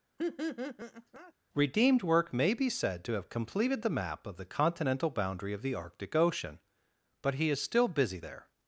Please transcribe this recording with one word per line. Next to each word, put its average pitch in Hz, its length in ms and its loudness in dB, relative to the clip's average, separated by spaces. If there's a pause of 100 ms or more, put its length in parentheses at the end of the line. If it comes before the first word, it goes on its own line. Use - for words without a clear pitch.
(1500)
Redeemed 214 480 4
work 165 320 2
may 143 200 4
be 262 160 0
said 92 340 -2
to 120 100 -2
have 98 160 -2
completed 214 520 0
the 220 80 0
map 92 360 -2
of 98 120 -8
the 95 80 -8
continental 147 640 0
boundary 98 440 -2
of 101 80 -6
the 127 140 -4
Arctic 87 400 -8
Ocean, 160 460 0 (600)
but 139 140 0
he 156 140 0
is 143 120 0
still 240 280 2
busy 113 300 0
there. 80 320 -12 (180)